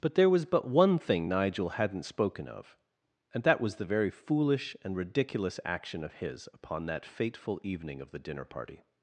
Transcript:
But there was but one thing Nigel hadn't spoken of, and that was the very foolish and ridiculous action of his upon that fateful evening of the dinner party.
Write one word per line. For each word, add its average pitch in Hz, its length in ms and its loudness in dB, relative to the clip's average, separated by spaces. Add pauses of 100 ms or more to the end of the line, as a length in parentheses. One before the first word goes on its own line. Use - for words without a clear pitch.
But 151 140 -2
there 185 160 8
was 175 140 4
but - 220 2
one 175 300 6
thing 87 320 2
Nigel 92 440 0
hadn't 95 340 -2
spoken 92 420 -2
of, - 300 -16 (580)
and 123 80 -2
that 160 180 4
was 107 140 0
the 104 100 -6
very 101 260 0
foolish 147 720 -2
and 95 120 -6
ridiculous 92 720 -2
action 87 400 -6
of 73 100 -10
his - 380 -10
upon 82 340 -8
that 80 180 -6
fateful 113 600 -6
evening 80 360 -6
of 67 120 -14
the 76 60 -10
dinner 69 260 -10
party. - 360 -12 (220)